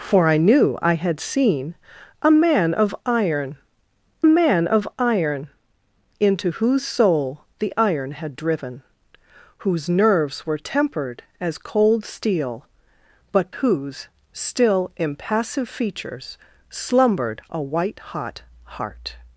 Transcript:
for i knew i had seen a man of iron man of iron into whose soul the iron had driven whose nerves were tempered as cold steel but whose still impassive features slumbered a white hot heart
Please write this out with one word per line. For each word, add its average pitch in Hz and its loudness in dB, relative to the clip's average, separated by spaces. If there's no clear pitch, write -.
for 180 4
i 156 4
knew 180 4
i 170 2
had 160 -2
seen 170 0
a 302 2
man 302 4
of 208 0
iron 156 -2
man 311 4
of 214 2
iron 160 0
into 196 2
whose 254 0
soul 151 0
the 214 -4
iron 151 0
had 147 -8
driven 147 -4
whose 170 -2
nerves 175 2
were 156 -2
tempered 160 -4
as 170 -4
cold 214 0
steel 143 -4
but 180 0
whose 139 -2
still 190 0
impassive 214 -4
features - -8
slumbered 196 0
a 160 -6
white 160 -4
hot - -10
heart - -12